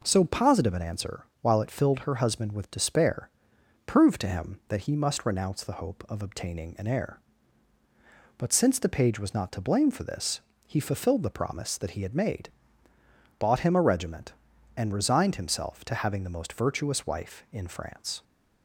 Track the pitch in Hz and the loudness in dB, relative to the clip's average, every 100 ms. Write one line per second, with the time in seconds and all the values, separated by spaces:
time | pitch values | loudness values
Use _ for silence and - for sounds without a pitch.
0 | - 196 175 - 254 254 107 87 82 85 | 4 4 4 4 6 6 4 0 -4 -6
1 | - - - _ 120 110 107 - 143 131 | -8 -10 -18 _ 2 2 2 0 2 2
2 | - 123 120 - 107 104 - 117 - 151 | -2 0 0 0 -6 -6 -8 -4 0 2
3 | 156 - - _ _ _ _ _ - 269 | 2 0 -12 _ _ _ _ _ 2 6
4 | 320 - 104 90 87 101 _ 104 - 147 | 8 6 -2 -2 -4 -12 _ -4 0 0
5 | 143 - - 92 95 98 - - 85 - | 0 0 -2 0 -2 -6 -8 -8 -10 -10
6 | - 104 98 - 90 82 82 - 104 127 | -10 -8 -8 -8 -8 -6 -10 -6 -2 -2
7 | - - _ _ _ _ _ _ _ _ | -4 -12 _ _ _ _ _ _ _ _
8 | _ - _ - 123 - 247 - 202 - | _ -20 _ -6 0 4 4 4 0 4
9 | 123 107 101 107 92 - 95 220 302 - | 2 2 -2 -2 -2 -4 0 4 2 0
10 | - - - - _ _ _ 151 - 139 | -8 -6 -6 -6 _ _ _ -4 -2 0
11 | - 262 123 - 85 - - - - - | 2 2 0 -4 -6 -4 -8 -6 -6 -4
12 | 95 131 208 - - _ _ _ _ _ | -4 -2 -2 -4 -12 _ _ _ _ _
13 | _ _ _ _ 104 - 170 180 156 87 | _ _ _ _ 2 4 4 4 4 2
14 | 85 82 - - _ _ _ - 110 101 | -2 -10 -14 -20 _ _ _ -4 -2 0
15 | 101 131 196 - 85 - - - - - | 2 2 2 -2 -4 -4 -6 -10 -8 -4
16 | 107 98 90 85 82 - 123 - 143 131 | -2 -4 -6 -8 -10 -2 -2 0 -4 -4
17 | - 78 - - _ 110 90 - - - | -4 -6 -6 -16 _ -10 -10 -10 -12 -12
18 | - - _ _ _ _ | -12 -12 _ _ _ _